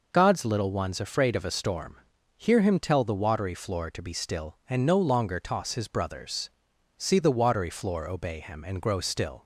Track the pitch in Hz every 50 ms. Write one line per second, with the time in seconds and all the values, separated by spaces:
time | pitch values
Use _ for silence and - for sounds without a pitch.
0 | _ _ - 175 185 196 196 - - 113 107 104 101 98 95 98 95 92 92 -
1 | 107 - - 147 135 123 104 98 87 90 - - - 110 92 80 76 67 - -
2 | _ _ _ _ _ _ _ _ - - 233 240 190 214 196 165 - - 151 139
3 | 123 104 107 95 104 107 113 107 104 92 87 - - - 92 85 82 80 - -
4 | 87 90 82 - - - 92 82 78 76 - _ _ - 127 127 127 147 180 202
5 | 190 147 127 120 117 95 92 87 - - 123 101 - - - 123 107 - - 113
6 | 87 78 80 65 60 - - - - - _ _ _ _ _ _ _ _ _ _
7 | - - 190 190 156 165 131 117 117 120 117 104 90 82 - - - 98 87 82
8 | 76 82 92 87 - 87 80 78 - - 82 78 78 90 98 90 - 113 101 92
9 | - - - - 98 73 64 62 _